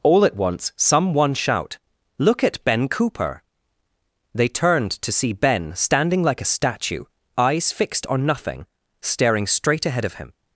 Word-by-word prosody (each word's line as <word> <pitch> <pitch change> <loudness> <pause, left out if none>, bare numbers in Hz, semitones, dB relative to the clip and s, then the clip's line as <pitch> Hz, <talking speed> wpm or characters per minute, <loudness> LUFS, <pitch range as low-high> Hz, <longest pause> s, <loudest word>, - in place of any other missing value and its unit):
All 185 +7 +6
at - - +1
once 90 -3 -3
some 155 +5 +4
one 145 -1 +3
shout: 135 - -2 0.4
"Look - - +2
at - - 0
Ben 125 +4 +1
Cooper." 230 0 -3 0.9
They 120 +2 +2
turned 155 - +1
to 115 - -4
see 115 +1 +1
Ben 95 - 0
standing 170 - +2
like 140 -5 0
a - - -7
statue, - - -1 0.3
eyes 140 +7 +2
fixed 215 - -3
on 135 +1 -1
nothing, 150 -3 -3 0.4
staring 110 -4 +1
straight 150 - +1
ahead 125 -9 -2
of 95 - -6
him. - - -15
135 Hz, 160 wpm, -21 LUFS, 115-160 Hz, 0.9 s, All